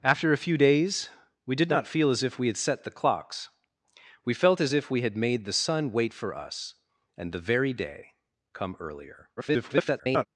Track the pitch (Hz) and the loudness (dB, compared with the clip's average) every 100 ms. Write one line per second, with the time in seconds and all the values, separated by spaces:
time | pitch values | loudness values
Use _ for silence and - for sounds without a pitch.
0 | 135 143 160 147 175 156 139 147 185 190 | 4 2 2 2 0 4 6 6 2 -4
1 | - - _ _ - 131 170 143 - 160 | -8 -16 _ _ -6 -2 2 2 0 2
2 | 147 120 127 - 123 101 - 135 - - | 2 2 -2 0 -2 0 -2 -4 -6 -2
3 | 143 90 - - - _ _ _ _ - | 0 0 -6 -14 -14 _ _ _ _ -20
4 | - - - 120 185 180 143 147 - 127 | -20 -8 -6 4 4 6 2 0 0 -2
5 | 117 104 117 120 101 - - 160 147 110 | 0 0 0 0 -2 -2 0 -2 0 0
6 | 117 - 117 69 73 - - _ _ _ | -2 -4 -8 -8 -10 -12 -14 _ _ _
7 | _ - 87 87 85 123 135 120 78 71 | _ -10 -8 -6 0 0 0 -2 -6 -8
8 | - _ _ _ _ - 95 92 82 73 | -18 _ _ _ _ -8 -8 -6 -10 -10
9 | 69 - - - - 151 - 175 - 135 | -16 -20 -16 -12 0 0 2 -2 0 -2
10 | 127 135 - | 0 0 0